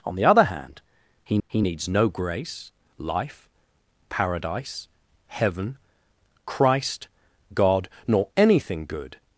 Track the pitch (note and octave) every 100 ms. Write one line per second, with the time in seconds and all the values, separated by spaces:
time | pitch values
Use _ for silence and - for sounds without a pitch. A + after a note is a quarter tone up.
0 | - F2+ A#2+ G#3+ F3 D#2+ C2 - _ _
1 | _ _ - G#2+ - G#2+ G2 D#2+ - G2
2 | A2 D#2 F2+ F2 - - - _ _ _
3 | D#2 E2+ C#3 - _ _ _ _ _ _
4 | _ - F#2+ F2 E2 G2 C#3 - - _
5 | _ _ _ - G#2+ F2 G2+ C3+ _ _
6 | _ _ _ _ - - C3+ C3+ - -
7 | - _ _ _ _ G2 F#2+ F#2+ F#2 -
8 | - G#2 - - A3 F3+ - E2+ D2+ D#2+
9 | C2+ - _